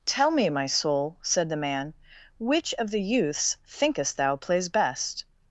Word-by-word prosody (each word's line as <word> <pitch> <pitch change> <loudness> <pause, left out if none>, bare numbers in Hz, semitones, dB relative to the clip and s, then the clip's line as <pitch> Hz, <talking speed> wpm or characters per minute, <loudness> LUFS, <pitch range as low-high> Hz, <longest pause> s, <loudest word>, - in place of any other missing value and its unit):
"Tell 280 +4 +3
me, 290 - +3
my 140 -2 -1
soul," 145 +2 0
said 175 -3 +2
the 155 - -2
man, 140 0 -3 0.5
"which 290 +8 +1
of 230 -2 -2
the 215 0 -1
youths 195 - +1
thinkest 290 - 0
thou 140 -1 +2
plays 180 +5 -1
best?" 210 +5 -1
170 Hz, 165 wpm, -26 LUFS, 145-230 Hz, 0.5 s, Tell